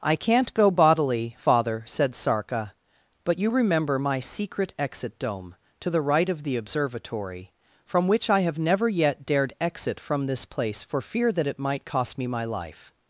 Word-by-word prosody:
"I 155 Hz, +1 st, +4 dB
can't 230 Hz, +9 st, +3 dB
go 205 Hz, -2 st, +7 dB
bodily, 150 Hz, -9 st, +4 dB
father," 115 Hz, -2 st, +2 dB
said 130 Hz, +1 st, -1 dB
Sarka 110 Hz, -1 st, -2 dB, 0.5 s
"but 175 Hz, 0 st, 0 dB
you 210 Hz, +3 st, +2 dB
remember 165 Hz, -, +2 dB
my 135 Hz, -1 st, 0 dB
secret 195 Hz, +7 st, -5 dB
exit 140 Hz, -2 st, -5 dB
dome, 95 Hz, -8 st, -6 dB, 0.2 s
to -, -, -3 dB
the 170 Hz, -2 st, +2 dB
right 150 Hz, +5 st, +3 dB
of 165 Hz, -5 st, -3 dB
the 135 Hz, -4 st, -2 dB
observatory, 110 Hz, -7 st, -5 dB, 0.3 s
from 180 Hz, +1 st, +1 dB
which 220 Hz, +2 st, +3 dB
I 195 Hz, -2 st, +5 dB
have 165 Hz, -3 st, -1 dB
never 190 Hz, +8 st, +3 dB
yet 150 Hz, -, +1 dB
dared 140 Hz, -2 st, +1 dB
exit 170 Hz, 0 st, -3 dB
from 140 Hz, -2 st, -2 dB
this 130 Hz, -2 st, -3 dB
place 110 Hz, -5 st, -4 dB
for 140 Hz, -, -3 dB
fear 235 Hz, -, 0 dB
that 165 Hz, -8 st, -1 dB
it 140 Hz, -, -4 dB
might 140 Hz, 0 st, -3 dB
cost 130 Hz, -4 st, -2 dB
me 130 Hz, -2 st, -3 dB
my 120 Hz, -2 st, -3 dB
life?" 90 Hz, -9 st, -8 dB
145 Hz, 185 wpm, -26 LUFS, 120-175 Hz, 0.5 s, go